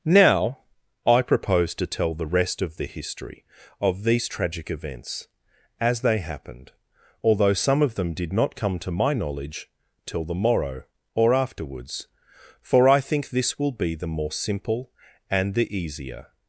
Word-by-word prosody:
Now 175 -7 +6 0.5
I 120 +2 +7
propose 90 -8 +1
to - - -2
tell 80 -1 -2
the 80 +1 -4
rest 90 +4 0
of 80 -4 -4
the - - -3
history - - -9 0.4
of 95 0 0
these 115 +1 +3
tragic 80 -2 -4
events 70 -6 -7 0.5
as 120 0 +1
they 110 -2 +2
happened, 65 -6 -11 0.5
although 105 -3 +4
some 135 +9 +3
of 130 -6 +2
them 85 -3 -2
did 85 0 -5
not 110 +4 +1
come 100 -4 -2
to 90 +1 -5
my 135 +12 +2
knowledge 75 - -5 0.4
till 80 - -4
the 85 +2 -5
morrow 90 - 0 0.3
or 115 +2 +5
afterwards, 75 - -4 0.5
for 130 +1 +6
I 140 +1 +8
think 145 +1 -2
this 125 -1 +1
will 145 0 0
be 85 -9 -2
the 80 +3 -7
more 75 -1 -4
simple 110 +6 -3 0.4
and 95 0 +1
the 120 -3 0
easier 75 -8 -7
95 Hz, 160 wpm, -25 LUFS, 80-120 Hz, 0.5 s, I